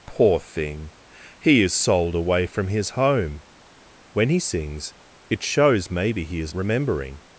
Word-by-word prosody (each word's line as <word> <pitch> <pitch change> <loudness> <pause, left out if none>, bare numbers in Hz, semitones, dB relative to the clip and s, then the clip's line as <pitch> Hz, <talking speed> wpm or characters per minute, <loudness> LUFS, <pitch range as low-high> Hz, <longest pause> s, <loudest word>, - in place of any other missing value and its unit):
"Poor - - +3
thing! 75 0 -8 0.5
He - - +6
is - - +2
sold 85 -1 +2
away 90 +1 +1
from 95 +2 -4
his 105 0 -2
home. 125 - 0 0.7
When 110 +4 +2
he 175 +3 +3
sings 75 - -5 0.3
it - - -2
shows 135 -11 +3
maybe 90 0 -2
he 85 0 -6
is 80 -1 -8
remembering. 95 - -3
90 Hz, 145 wpm, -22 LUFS, 80-110 Hz, 0.7 s, He